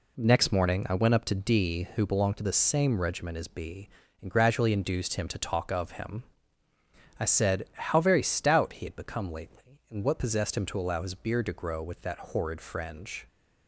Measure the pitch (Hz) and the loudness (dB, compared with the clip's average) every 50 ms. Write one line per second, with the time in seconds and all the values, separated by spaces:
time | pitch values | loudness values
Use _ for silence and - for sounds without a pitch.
0 | _ _ _ 139 113 113 123 - - - 107 95 90 90 90 98 107 - 92 92 | _ _ _ 0 6 6 6 6 6 2 4 4 4 4 2 0 0 -2 0 2
1 | 110 113 117 113 - - 104 98 101 - 117 107 92 85 85 85 95 - - - | 4 4 4 4 2 0 -2 -2 2 4 4 4 4 2 0 -2 -4 -4 0 -2
2 | 104 98 98 98 101 101 98 - 107 98 - - - - - 147 143 139 120 95 | 0 2 2 2 2 0 0 0 -2 0 0 2 0 2 2 2 2 2 2 2
3 | 87 85 87 - 90 87 82 82 82 - - 82 82 80 87 95 98 - - - | 0 -2 -2 -4 -6 -6 -6 -6 -8 -8 -8 -8 -8 -8 -10 -12 -14 -16 -20 -20
4 | _ _ _ _ - 95 - 113 113 117 113 - 117 113 107 101 92 - 92 90 | _ _ _ _ -12 0 2 4 4 4 4 4 2 2 2 2 0 0 -2 -2
5 | 90 - - - 87 82 - - - - - 82 - - 95 90 85 - - - | -2 -2 -4 -4 -4 -6 -4 -6 -4 -2 -2 -4 -2 -2 -2 -2 -2 -4 -8 -10
6 | - - - 117 - - _ _ _ _ _ _ _ _ _ _ _ _ _ - | -10 -8 -8 -10 -10 -12 _ _ _ _ _ _ _ _ _ _ _ _ _ -20
7 | - - - - - - - - 113 98 95 95 - - _ - - - - 165 | -20 -20 -6 -4 0 0 2 4 4 4 2 2 -2 -10 _ -8 -4 2 2 4
8 | 160 190 190 147 - - - - - 143 156 156 104 - - - - - - - | 4 4 2 4 2 0 -4 0 2 4 4 4 2 0 -4 -10 -10 -10 -10 -12
9 | 78 - - 117 101 90 80 80 82 - - - _ 120 131 _ _ _ 113 104 | -12 -8 -6 -6 -4 -4 -6 -8 -10 -12 -18 -20 _ -20 -20 _ _ _ -8 -2
10 | 101 127 160 - - 117 110 107 104 - - 117 98 - - 101 90 90 87 82 | -2 -2 0 0 -2 0 2 0 0 0 0 -2 -2 -2 -2 -2 -2 0 -2 -2
11 | 87 95 90 - - 113 117 120 107 - - - - 85 80 80 80 85 85 - | -2 -6 -8 -6 -4 -2 0 0 0 -2 -4 -4 -4 -4 -4 -4 -6 -8 -10 -8
12 | - 90 85 - - - - 110 85 80 82 - - - - 90 80 80 78 85 | -6 -8 -8 -8 -12 -4 -2 -2 -2 -2 -4 -8 -10 -8 -8 -6 -6 -6 -10 -12
13 | 98 - - - - - _ _ _ _ _ _ _ | -12 -12 -12 -12 -14 -16 _ _ _ _ _ _ _